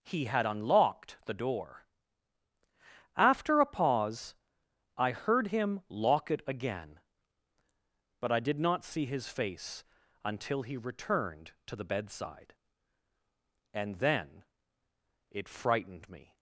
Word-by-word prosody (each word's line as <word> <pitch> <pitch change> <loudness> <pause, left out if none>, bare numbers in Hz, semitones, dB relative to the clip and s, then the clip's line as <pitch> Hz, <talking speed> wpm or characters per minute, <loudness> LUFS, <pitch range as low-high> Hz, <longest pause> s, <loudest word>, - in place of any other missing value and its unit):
He 160 -7 -3
had 120 0 +2
unlocked 105 0 +3
the - - -4
door; - - -5 1.3
after 280 +5 +6
a 290 - +8
pause 120 - 0 0.6
I 125 0 +2
heard 220 - +2
him 205 -1 0
lock 145 +10 +2
it 155 - 0
again. 110 - -6 1.2
But 120 - -2
I 120 - +4
did 145 +5 -1
not 175 +2 +2
see 155 -3 -3
his 130 -3 -5
face 90 -5 -5 0.4
until 105 +7 -3
he 130 +2 -7
returned 115 - -3
to - - -9
the - - -8
bedside. 100 0 -7 1.2
And 105 -2 -5
then - - 0 0.9
it 100 - -8
frightened 110 -8 -1
me. - - -20
125 Hz, 115 wpm, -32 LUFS, 105-160 Hz, 1.3 s, a